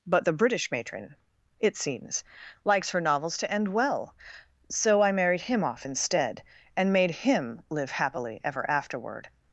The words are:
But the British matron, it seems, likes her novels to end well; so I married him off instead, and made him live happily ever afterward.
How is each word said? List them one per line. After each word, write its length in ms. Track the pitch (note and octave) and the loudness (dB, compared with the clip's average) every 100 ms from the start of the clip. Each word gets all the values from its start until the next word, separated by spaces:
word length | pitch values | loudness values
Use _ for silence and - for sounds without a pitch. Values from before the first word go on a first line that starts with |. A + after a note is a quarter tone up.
| - | 2
But 180 | F3 | 2
the 80 | - | 2
British 380 | D#3+ A#3+ G#3+ - | 4 2 2 -2
matron, 440 | B2 - F#2+ G#2 - _ _ _ _ | -4 -6 -12 -12 -20 _ _ _ _
it 180 | G#3+ - | 0 0
seems, 460 | D3+ B2+ - - - - - - | -6 -6 -8 -10 -10 -20 -20 -4
likes 240 | G3+ G3+ - | 2 2 2
her 100 | F3+ | 0
novels 380 | D#3+ C#3+ D#3+ - | 2 2 0 -4
to 140 | - | -2
end 160 | G#3 G#3 | 0 0
well; 480 | G3+ C#4 C#3+ - _ - - - _ _ | 2 0 0 -6 _ -20 -20 -20 _ _
so 360 | - A3 G#3 | -2 4 6
I 80 | G3+ | 6
married 300 | G3 F3+ F3+ | 4 2 2
him 220 | - B3 | 0 0
off 220 | D3+ A#2 | 0 -2
instead, 580 | C3+ C3+ - F3 B2+ - - - _ - | -8 -4 0 2 0 -4 -18 -20 _ -2
and 160 | F#3+ | 2
made 180 | F#3+ F3+ | 4 2
him 520 | D#3 B3+ A3+ B2 A#2 _ | 0 0 0 -2 -10 _
live 220 | D3+ C3+ | -4 -4
happily 480 | - C#3+ - A#2+ A2 | -2 -4 -2 -8 -6
ever 240 | - C#3 - | -6 -4 -2
afterward. 580 | D3 - B2+ A2+ G#2+ - _ _ | -2 -2 -10 -8 -12 -16 _ _